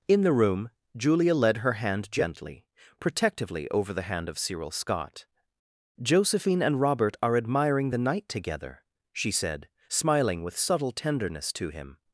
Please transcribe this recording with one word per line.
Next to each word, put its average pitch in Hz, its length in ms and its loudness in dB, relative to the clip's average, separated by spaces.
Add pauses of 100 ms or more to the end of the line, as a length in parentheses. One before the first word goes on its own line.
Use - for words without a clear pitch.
In 202 140 6
the 185 120 4
room, 107 360 4 (280)
Julia 165 380 4
led 110 240 4
her 123 140 0
hand 104 380 -4
gently, 82 560 -6 (320)
protectively 117 680 -2
over 101 240 0
the 92 100 -4
hand 87 260 -4
of 78 100 -10
Cyril 80 320 -6
Scott. - 560 -6 (720)
"Josephine 180 640 2
and 131 180 2
Robert 123 400 2
are 120 160 4
admiring 139 540 0
the 123 80 -2
night 135 300 -2
together!" 76 560 -8 (280)
she - 200 -4
said, 78 360 -4 (220)
smiling 127 540 0
with 87 140 -8
subtle 143 340 -2
tenderness 104 600 -4
to 87 160 -6
him. 71 300 -14 (140)